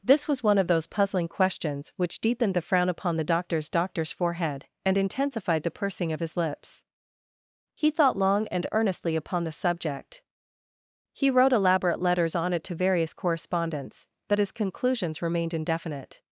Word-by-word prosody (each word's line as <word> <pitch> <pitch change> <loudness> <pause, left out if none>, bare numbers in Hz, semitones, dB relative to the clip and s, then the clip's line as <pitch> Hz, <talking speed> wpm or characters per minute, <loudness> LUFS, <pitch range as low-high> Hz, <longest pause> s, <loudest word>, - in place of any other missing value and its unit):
This 280 +7 +5
was 285 -4 0
one 210 -3 +4
of 190 -3 +3
those 165 -2 +2
puzzling 195 -4 0
questions 165 -5 -1
which 180 -3 -2
deepened 225 -4 +1
the 175 - +2
frown 180 +1 +2
upon 175 -1 -2
the 160 - 0
Doctor's 165 -1 -1
Doctor's 170 -1 -1
forehead 170 -5 -2 0.2
and 190 0 +2
intensified 195 - 0
the 170 - -1
pursing 185 -2 -3
of 155 - -3
his 165 -2 -4
lips. 165 -3 -4 0.9
He 305 0 +2
thought 295 -6 +3
long 200 +2 +2
and 180 -1 -2
earnestly 190 -6 0
upon 170 +2 -2
the 165 - -4
subject; 175 - -3 0.9
he 275 - +2
wrote 260 0 +5
elaborate 185 -5 +3
letters 180 -2 +2
on 175 +1 0
it 170 -2 -1
to 180 -1 -4
various 175 -4 +2
correspondents; 165 -4 -3 0.2
but 205 0 +2
his 205 -1 +1
conclusions 200 -5 -2
remained 170 0 -1
indefinite. 160 -3 -4
180 Hz, 165 wpm, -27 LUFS, 165-200 Hz, 0.9 s, This